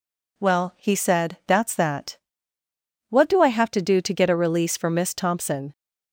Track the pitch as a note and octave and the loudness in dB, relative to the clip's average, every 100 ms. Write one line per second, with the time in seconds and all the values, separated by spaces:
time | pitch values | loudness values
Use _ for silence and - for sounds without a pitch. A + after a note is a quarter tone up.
0 | _ _ _ _ G3 F3 F3+ _ - G3 | _ _ _ _ 0 2 -2 _ -2 0
1 | - F3 E3 - - F#3 A#3 - D#3+ C#3+ | 0 0 -2 -8 0 0 0 -2 -2 -2
2 | - - _ _ _ _ _ _ _ _ | -10 -18 _ _ _ _ _ _ _ _
3 | _ A#3+ D#4 F#4+ D4 A3 A3+ G#3 E3+ F#3+ | _ 2 4 4 4 2 0 -2 2 0
4 | - F#3 F3+ E3+ E3+ E3+ E3+ - E3+ E3 | 0 0 2 2 0 0 -2 -2 -2 -2
5 | F3+ - F3+ F3 - C#3+ C#3 - _ _ | -2 -4 -4 -4 -6 -6 -8 -16 _ _
6 | _ | _